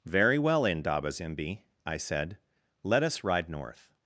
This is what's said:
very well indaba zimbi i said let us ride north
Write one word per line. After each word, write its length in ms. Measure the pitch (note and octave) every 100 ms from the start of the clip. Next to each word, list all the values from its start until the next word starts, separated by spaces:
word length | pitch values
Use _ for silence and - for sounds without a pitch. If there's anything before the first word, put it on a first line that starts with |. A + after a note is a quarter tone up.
very 340 | - F#2+ A2 C#3+
well 260 | D#3 D#3+
indaba 460 | A2+ D#2+ D#2 D2+ D2
zimbi 520 | C#2 E2 D#2 D#2 G2+ _ _
i 120 | E2 D#2+
said 400 | - D2 D#2+ G#2 _ _ _ _
let 200 | F#2+ A#2+
us 200 | D#3+ -
ride 260 | G2+ F2+ E2
north 420 | D2+ A#1+ - _ _